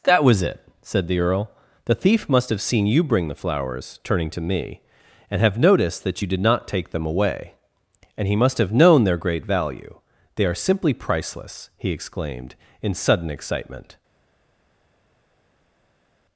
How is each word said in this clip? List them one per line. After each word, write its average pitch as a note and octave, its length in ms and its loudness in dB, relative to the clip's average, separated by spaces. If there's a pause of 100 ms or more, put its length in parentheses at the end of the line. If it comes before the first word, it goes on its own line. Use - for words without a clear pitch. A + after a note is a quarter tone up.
"That F3+ 200 4
was A#2 180 6
it," D#2+ 180 -4 (220)
said F#2 260 -2
the F2+ 120 0
Earl. F#2 320 0 (340)
"The A#2+ 80 2
thief G#3+ 340 2
must B2+ 220 2
have G#2 100 -2
seen G#2 280 0
you B2+ 160 2
bring G#2+ 240 0
the D2 80 -6
flowers," C#2 680 -6
turning E2+ 280 0
to E2 100 -8
me, E2 400 -4 (480)
"and G2+ 100 -2
have G#2+ 200 2
noticed C3 460 2
that F#2 180 -2
you G2 60 -2
did F2+ 120 -2
not A2+ 300 0
take F#2 220 -4
them D#2+ 140 -4
away. E2 500 -2 (640)
And G#2 80 -2
he G2+ 120 0
must B2 220 2
have G2 120 0
known C#3+ 320 6
their F2+ 140 2
great E2+ 280 -4
value D#2+ 540 -4 (380)
they G#2 80 2
are F2 100 0
simply F#3 380 0
priceless!" - 840 -6
he F#2+ 140 -4
exclaimed, D2 640 -8 (260)
in G2 140 -4
sudden E2+ 340 0
excitement. C#2+ 680 -10 (2500)